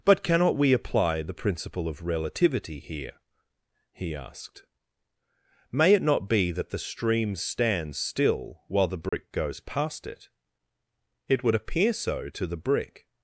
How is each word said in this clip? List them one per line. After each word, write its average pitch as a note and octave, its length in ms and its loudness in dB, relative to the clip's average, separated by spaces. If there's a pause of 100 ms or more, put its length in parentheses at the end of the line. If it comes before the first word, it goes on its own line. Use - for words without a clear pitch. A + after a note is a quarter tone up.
"But G3 200 6
cannot E3+ 340 2
we C#3 160 6
apply F2 500 2
the E2+ 100 -6
principle F2 540 -2
of D#2 140 -6
relativity E2 800 -2
here?" C#2+ 420 -10 (720)
he E2 240 -6
asked. - 500 -14 (1040)
"May D#3 220 4
it G3 80 4
not D3 260 2
be G2 260 2
that E2+ 160 -4
the E2+ 100 -6
stream A2+ 560 -2
stands F2+ 640 -2
still D2+ 680 -2
while F#2+ 200 2
the F2 100 -6
brick E2 340 -6
goes D2+ 280 -2
past - 480 -6
it? - 220 -14 (1000)
It C3 160 2
would A#2 100 4
appear E3 400 0
so C#2+ 360 -4
to F2 180 -4
the E2 120 -4
brick." - 500 -4 (160)